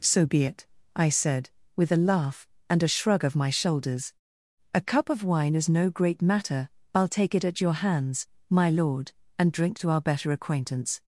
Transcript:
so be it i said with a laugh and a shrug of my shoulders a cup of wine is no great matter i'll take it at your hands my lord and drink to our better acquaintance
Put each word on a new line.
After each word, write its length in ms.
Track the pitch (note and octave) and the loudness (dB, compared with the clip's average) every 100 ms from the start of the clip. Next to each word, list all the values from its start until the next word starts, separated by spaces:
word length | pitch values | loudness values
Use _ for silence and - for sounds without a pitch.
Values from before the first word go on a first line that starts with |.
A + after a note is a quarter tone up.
so 220 | - G3 | 2 2
be 200 | D#3 D3+ | 4 2
it 220 | C3+ - - - - | 0 -4 -20 -20 -12
i 140 | - D#3+ | -2 0
said 420 | - D#3 C3 C3 - - | 0 0 -2 -6 -18 -10
with 160 | - E3+ | -2 2
a 60 | E3+ | 2
laugh 500 | F3+ F#3+ C#3 - - - _ | 2 2 0 -6 -18 -20 _
and 140 | E3+ | 0
a 100 | E3 | 2
shrug 300 | - - G3+ | 0 0 2
of 100 | C#3 | 2
my 160 | C#3+ C#3 | 0 -2
shoulders 640 | C3+ F#3 D3 C3 B2+ - _ _ _ _ _ _ | -2 0 -2 -2 -6 -8 _ _ _ _ _ _
a 80 | F#3 | -4
cup 280 | - B3+ D#4 | 0 -2 0
of 160 | C4 | -4
wine 320 | F#3+ E3 D3 D#3+ | 0 0 2 0
is 120 | D#3 | 2
no 220 | E3 F#3 | 2 2
great 320 | E3+ F3+ E3+ | 0 -2 2
matter 460 | F3 G3+ - C#3 C3+ - _ | 0 0 -2 -6 -6 -14 _
i'll 140 | F#3+ F#3+ | 0 0
take 260 | - G3 | 0 0
it 100 | F#3+ | 0
at 160 | F3+ F3 | -2 -2
your 140 | F3 | -2
hands 540 | D#3 G3+ D#3+ C3+ C3 - - _ | 0 0 0 -2 -6 -10 -20 _
my 220 | F#3 F3 | 2 4
lord 400 | D#3+ D#3 C3+ C3+ _ - - | 2 0 -2 -8 _ -14 0
and 100 | F3 | 0
drink 260 | D#3+ E3+ A3 | 2 -2 -2
to 100 | F3 | -2
our 100 | D#3+ | 0
better 300 | D#3 D3 D3+ | 0 -2 -2
acquaintance 720 | D3 - C#3+ B2+ B2+ - - _ | -4 -2 -4 -4 -6 -6 -8 _